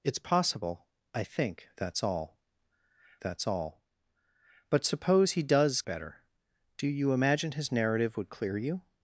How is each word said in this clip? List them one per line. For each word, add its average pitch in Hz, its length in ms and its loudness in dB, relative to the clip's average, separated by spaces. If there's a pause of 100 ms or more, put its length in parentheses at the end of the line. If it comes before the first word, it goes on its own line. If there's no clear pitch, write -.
"It's 135 160 -2
possible; 101 680 -2 (260)
I 113 100 -2
think - 520 -6
that's - 260 -4
all 87 360 -4 (800)
that's - 260 -6
all. 87 360 -4 (880)
But 143 120 2
suppose 190 500 2
he 165 100 0
does 143 400 4
better? 80 380 -10 (560)
Do 143 100 -4
you 139 260 0
imagine 139 400 2
his 147 180 -4
narrative 113 440 2
would 101 140 -6
clear 101 300 -4
you?" 156 240 -4 (200)